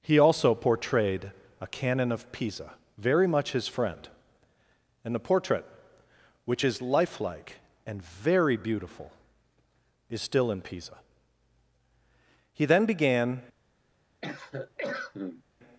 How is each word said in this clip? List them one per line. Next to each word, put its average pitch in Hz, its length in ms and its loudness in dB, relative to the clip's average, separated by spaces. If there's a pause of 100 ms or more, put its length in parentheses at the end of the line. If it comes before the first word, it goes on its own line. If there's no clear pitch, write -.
He 151 160 4
also 147 380 6
portrayed 104 760 0 (280)
a 110 80 -10
Canon 127 440 0
of 113 200 -6
Pisa, - 420 -8 (240)
very 143 300 2
much 151 260 0
his 120 140 -2
friend; - 420 -4 (960)
and 117 80 -4
the 113 80 -2
portrait, 180 460 0 (760)
which 123 200 -2
is 127 200 0
lifelike 127 800 -4 (260)
and 104 160 -10
very 123 540 2
beautiful, 95 540 -6 (1000)
is 113 120 -8
still 123 300 0
in 95 100 -4
Pisa. - 380 -14 (1500)
He 147 120 0
then 170 200 6
began 127 580 2 (2250)